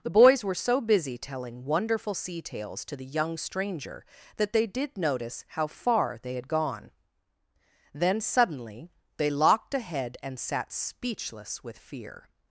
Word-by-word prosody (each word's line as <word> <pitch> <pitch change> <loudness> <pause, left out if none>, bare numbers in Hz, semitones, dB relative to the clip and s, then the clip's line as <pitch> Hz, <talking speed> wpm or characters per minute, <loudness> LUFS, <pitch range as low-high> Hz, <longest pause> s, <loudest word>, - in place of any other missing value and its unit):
The - - -3
boys 245 +7 +10
were 190 -2 -1
so 245 +7 +2
busy 185 - +2
telling 125 -1 -9
wonderful 210 +7 0
sea 175 -2 -4
tales 105 -9 -7
to 145 - -8
the 130 - -10
young 155 +4 -2
stranger 190 -1 -4 0.3
that 210 -1 +1
they 225 0 +4
did 260 +4 -4
notice 130 -9 -2
how 155 -1 -1
far 220 - +1
they 125 +2 -7
had 125 0 -6
gone. 155 -8 -2 1.0
Then 180 +8 +2
suddenly 150 - +1 0.3
they 150 -1 +2
locked 155 - +4
ahead 145 - -4
and 130 -2 -7
sat - - -3
speechless 115 - -5
with - - -11
fear. - - -13
160 Hz, 155 wpm, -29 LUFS, 130-215 Hz, 1.0 s, boys